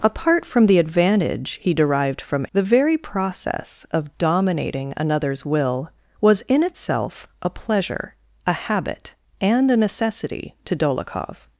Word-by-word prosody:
Apart 330 +10 +3
from 240 -3 +5
the 195 -4 +6
advantage 175 +3 +1
he 180 - +1
derived 140 -4 +1
from 140 -2 -3
The 195 - +3
very 265 +10 +4
process 190 - -5
of 150 -3 -3
dominating 160 -6 0
another's 150 -3 -2
will 140 -1 -1 0.3
was 210 -1 +6
in 270 +4 +4
itself 345 0 -1
a - - -1
pleasure, 210 -3 -3 0.3
a - - +3
habit, - - -4 0.3
and 240 +7 +3
a 250 - +5
necessity 225 +1 -1
to - - -1
Dólokhov. - - -3
190 Hz, 135 wpm, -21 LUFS, 150-220 Hz, 0.3 s, the